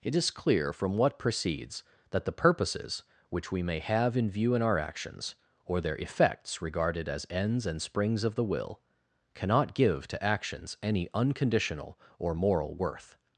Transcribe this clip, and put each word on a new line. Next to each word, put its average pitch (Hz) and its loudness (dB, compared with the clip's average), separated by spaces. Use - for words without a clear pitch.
It 127 -2
is 170 0
clear 76 2
from 98 -2
what 135 2
precedes - -2
that 95 -2
the - 0
purposes - 0
which 87 -4
we 92 0
may 85 0
have 117 2
in 117 2
view 110 2
in 117 2
our 110 4
actions, - -6
or 90 0
their 80 0
effects - 0
regarded 82 -2
as 73 -6
ends 107 0
and 80 -2
springs 104 0
of 110 0
the 120 0
will, 82 -2
cannot 113 2
give 90 2
to - -6
actions 101 -2
any 104 0
unconditional 113 0
or 82 0
moral 82 2
worth. 85 -6